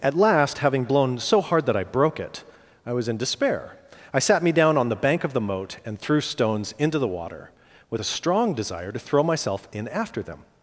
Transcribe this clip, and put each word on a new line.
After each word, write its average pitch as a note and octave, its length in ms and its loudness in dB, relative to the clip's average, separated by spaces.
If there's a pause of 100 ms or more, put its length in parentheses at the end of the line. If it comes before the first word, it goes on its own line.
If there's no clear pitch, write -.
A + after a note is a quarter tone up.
At C#3+ 140 0
last, F3 420 4
having C3+ 240 2
blown C3 360 2
so G3+ 220 2
hard D#3+ 260 0
that A2 100 2
I F#2+ 60 -2
broke C#3 360 0
it, - 240 -12 (420)
I B2 80 -6
was B2 140 -2
in A2+ 100 -4
despair. C3 600 -4 (360)
I C3+ 60 4
sat F3 240 4
me F3 80 4
down D#3 240 4
on A#2+ 140 2
the A2 60 0
bank C#3 280 0
of D3 100 -4
the B2 80 0
moat G2 440 -4
and G#2+ 140 -10
threw D3+ 220 0
stones A2 580 -2
into D#3 180 0
the C3+ 100 0
water, E2+ 440 -8 (400)
with A2+ 100 -4
a G#2 60 -6
strong F#3+ 500 0
desire F#2+ 380 -6
to A#2+ 60 -8
throw D3 240 2
myself D#3 500 -2
in G#2+ 160 -6
after G3+ 340 -6
them. C#2+ 200 -14 (200)